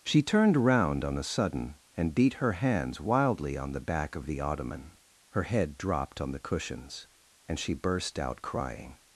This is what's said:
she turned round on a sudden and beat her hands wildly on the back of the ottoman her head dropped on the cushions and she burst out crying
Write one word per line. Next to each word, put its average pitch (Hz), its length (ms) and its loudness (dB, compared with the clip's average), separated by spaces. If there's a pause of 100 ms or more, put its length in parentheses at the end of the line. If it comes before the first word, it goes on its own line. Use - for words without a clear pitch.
she 151 200 6
turned 214 340 6
round 104 480 4
on 69 100 -2
a 69 80 -2
sudden 71 520 -2 (200)
and 82 200 0
beat 127 260 4
her 117 120 2
hands 87 460 0
wildly 92 560 0
on 69 160 -4
the 67 160 -6
back 78 280 -2
of 73 100 -8
the 71 140 -4
ottoman 71 580 -6 (320)
her 95 140 -2
head 85 340 -2
dropped 80 420 -2
on 67 120 -4
the 69 80 -6
cushions - 680 -8 (400)
and 82 120 -4
she 87 160 -2
burst 90 420 -2
out 65 240 -4
crying 65 560 -8 (180)